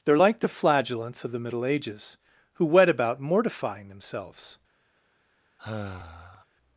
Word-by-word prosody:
"They're 150 -1 +6
like 200 +7 +5
the 220 - +1
Flagellants 125 - 0
of - - -8
the 125 - -6
Middle 120 +1 -5
Ages, 125 -7 -4 0.4
who 175 - +1
wet 180 +3 +8
about 125 -5 +1
mortifying 140 - -2
themselves." 95 0 -9
130 Hz, 115 wpm, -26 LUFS, 115-170 Hz, 0.4 s, wet